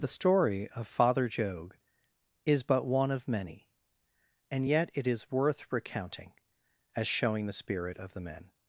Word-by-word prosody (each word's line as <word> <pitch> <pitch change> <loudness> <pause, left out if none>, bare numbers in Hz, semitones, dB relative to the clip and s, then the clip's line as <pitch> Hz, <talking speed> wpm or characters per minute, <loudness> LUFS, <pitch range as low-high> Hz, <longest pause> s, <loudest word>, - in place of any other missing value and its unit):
The - - -1
story 170 - +3
of 115 -2 -9
Father 125 +4 +3
Jogue 95 -6 -4 0.7
is 145 -3 +3
but 130 -2 +2
one 135 +1 +2
of 130 -2 -4
many, 95 -9 -5 0.8
and 135 -1 -1
yet 155 +4 +3
it 140 -3 -3
is 115 -4 -1
worth 135 +3 0
recounting, - - -5 0.6
as - - -1
showing 110 -3 +2
the 100 - -1
spirit 90 -2 -5
of 95 0 -13
the 95 - -9
men. 85 +1 -12
120 Hz, 160 wpm, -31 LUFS, 95-135 Hz, 0.8 s, story